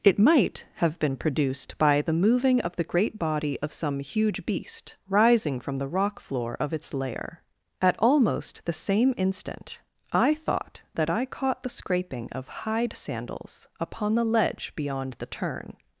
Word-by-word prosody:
It 200 -3 +7
might 250 - +5
have 165 -1 +1
been 145 -3 0
produced 135 -2 -1
by 145 -1 +5
the 160 - -1
moving 250 +9 +4
of 170 +1 -5
the 170 - 0
great 190 +6 0
body 150 -3 -1
of 145 +1 -4
some 145 -3 -2
huge 210 +10 -1
beast 460 -1 -5
rising 205 - +4
from 135 +3 -5
the 135 0 -2
rock 195 +7 -1
floor 120 -3 -4
of 150 - -2
its 160 0 -5
lair. 135 -4 -5 0.4
At 185 -1 +4
almost 245 +1 +3
the 170 - -1
same 210 +10 +3
instant 190 +1 -4 0.3
I 300 - +5
thought 315 +1 -4
that 160 0 +1
I 235 +8 +1
caught 260 0 -2
the 255 - -3
scraping 180 - -3
of 130 +1 -7
hide 225 +2 -2
sandals - - -6
upon 210 0 -1
the 235 0 +3
ledge 225 -1 +1
beyond 135 -4 -4
the - - -6
turn. - - -6
175 Hz, 170 wpm, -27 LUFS, 145-225 Hz, 0.4 s, It